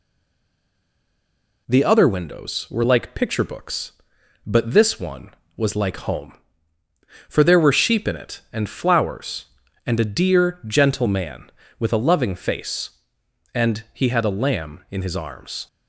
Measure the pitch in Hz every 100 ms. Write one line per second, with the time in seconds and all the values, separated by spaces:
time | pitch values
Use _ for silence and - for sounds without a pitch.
0 | _ _ _ _ _ _ _ _ _ _
1 | _ _ _ _ _ _ - 127 139 220
2 | 143 95 82 52 - - - 113 120 123
3 | - - 247 - 98 - - - - _
4 | _ _ _ _ - 113 113 165 220 -
5 | 85 65 - _ _ - 107 104 98 -
6 | - 82 71 - _ _ _ _ _ _
7 | _ - - - 151 180 151 - - 226
8 | - 78 - - _ 113 107 - 180 170
9 | 87 60 - - - _ _ _ - 117
10 | 107 101 185 180 180 175 110 143 139 -
11 | 117 98 82 60 - _ - _ 117 110
12 | 127 170 117 90 - 92 - - - _
13 | _ _ _ _ _ 123 117 110 - -
14 | 127 120 107 98 135 101 78 76 _ 98
15 | 92 85 76 64 - - - _